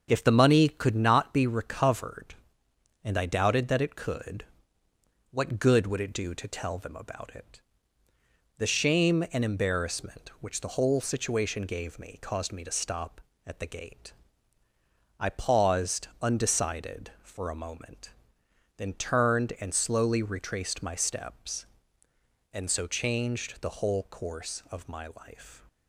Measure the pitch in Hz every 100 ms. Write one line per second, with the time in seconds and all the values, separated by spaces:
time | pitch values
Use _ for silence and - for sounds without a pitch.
0 | - 113 - 117 135 151 151 - 135 110
1 | 113 123 - 139 127 113 - - 135 123
2 | - - - - _ _ _ _ _ _
3 | 110 95 90 90 98 123 127 131 120 -
4 | - 80 - 101 - _ _ _ _ _
5 | _ _ _ 123 139 113 131 123 98 98
6 | 98 101 92 95 - - 87 92 - -
7 | - - - - - - _ _ _ _
8 | _ _ _ _ _ - 110 - 147 165
9 | 170 165 165 127 113 98 98 92 85 -
10 | - - - - 104 - - - 131 139
11 | - 143 - 113 104 107 98 87 85 -
12 | - - - 98 90 95 85 - - 85
13 | 82 - - _ - - 87 85 85 -
14 | - - _ _ _ _ _ _ _ _
15 | _ _ 101 - - 120 98 92 90 -
16 | - - 120 117 110 - 82 82 - -
17 | - - - - 87 80 82 82 - -
18 | - - _ _ _ _ _ - 101 95
19 | - 123 120 117 120 - 95 - - 113
20 | 117 117 107 95 - 101 92 - 87 87
21 | - - - - - - - _ _ _
22 | _ _ _ _ _ 101 92 - 87 -
23 | 123 120 120 120 - - 98 - 104 98
24 | - - 87 80 - - - 92 - 80
25 | 80 - - - - - - _